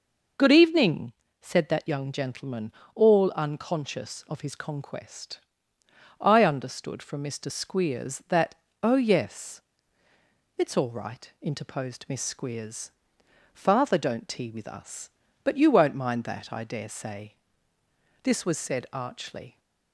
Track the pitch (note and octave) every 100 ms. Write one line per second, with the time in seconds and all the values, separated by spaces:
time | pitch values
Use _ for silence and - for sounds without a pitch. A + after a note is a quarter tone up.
0 | _ _ _ - C#4 D4+ E4+ E4 G#3 D3
1 | A#2 _ _ _ - F3+ D#3 D#3 - C#3
2 | C3+ C3+ C3 - C#3 A#2 G#2+ - - -
3 | A3 G#3 F#3+ - D3 D3 - E3 C#3 C3
4 | A2 - - D3+ C#3+ - - C#3+ - -
5 | - - - - _ _ _ _ _ _
6 | - _ G3 A3 F#3 C#3 C3 - - A#2
7 | - C#3+ C#3+ - - - - F#3+ E3+ A#2+
8 | B2 C3+ _ F3 - - _ _ A3 C4+
9 | A3+ F3 G2+ - - - _ _ _ _
10 | _ _ _ _ _ - F#4 - B2 A#2
11 | G#2+ A#2+ - _ G#3 C#3 - D3 C3 A#2+
12 | - B2+ - - C3 A2+ A2 - - _
13 | _ _ _ _ _ _ - G#3+ C#4 F3
14 | C#3 A#2 - - A#2+ A2 - A2 - -
15 | - _ _ _ - C#4+ D#4 A3 D3 C#3
16 | B2 A#2+ A#2 G2+ - A2+ A2+ A#2 A2 -
17 | A2+ G2+ G#2 _ _ _ _ _ _ _
18 | _ _ C4 A#3 F#3 D#3 - C3 - C3+
19 | B2 - - - - _ _ _ _